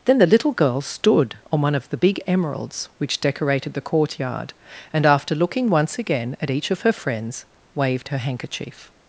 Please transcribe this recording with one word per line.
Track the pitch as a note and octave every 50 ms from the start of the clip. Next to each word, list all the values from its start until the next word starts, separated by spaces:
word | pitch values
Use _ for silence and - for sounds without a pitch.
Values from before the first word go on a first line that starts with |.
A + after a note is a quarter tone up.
| _
Then | - C4+
the | C4 F#3+
little | D#3+ G#3 A3+ - D4+
girl | B3+ - D#3+ C3 A#2+ C3+
stood | C#3 - - - - G#3+ B3+ - C3+ A2 - - _ -
on | - D3+
one | C#3+ D3 D3
of | C#3 - _
the | -
big | A#2+ - G3 G3 - -
emeralds | - F3+ F#3+ F3 D3+ - - A#2 - - - - - _ _
which | D3 - - -
decorated | - C#3+ C3+ - D#3 C#3 C#3 C3+ - D3 C3+
the | D3
courtyard, | - - - D#3 D3+ D3 - - C3+ B2+ A#2 A2 A2+ C3 - _ _ - - - - - -
and | D#3 D3+
after | D3+ D3 C#3+ - - D#3+
looking | D3 F3 F3 - B3+ B3+ A3+
once | F3+ D3+ D3+ - - -
again | A3+ - D3+ B2 A#2 A#2+ C3 _
at | - C3
each | C3 D3 - -
of | F#3 -
her | - A3+
friends, | G#3+ - - C#3 A#2+ G#2+ A2 A2+ - - - _ _ _ _ _ _
waved | D3 C#3 C3 B2+ B2+ - -
her | D3 C3+
handkerchief. | A2+ C#3 B2+ A#2+ - - - - A#2 A#2+ - - - - _ _ _